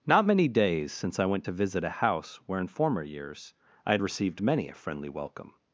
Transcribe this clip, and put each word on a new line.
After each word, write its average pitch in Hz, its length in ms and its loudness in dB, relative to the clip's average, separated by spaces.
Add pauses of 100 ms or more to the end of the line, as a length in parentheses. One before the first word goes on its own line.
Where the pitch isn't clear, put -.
Not 185 220 6
many 190 220 6
days 90 440 2
since - 280 -4
I 95 60 2
went 95 200 0
to - 80 -6
visit 95 320 -2
a 85 160 -4
house 95 380 -2 (100)
where 95 140 -2
in 90 80 -2
former 135 340 -2
years 73 500 -12 (320)
I - 60 -2
had 104 120 4
received 95 420 -2
many 113 260 0
a 73 80 -14
friendly 73 340 -8
welcome. 73 460 -10 (180)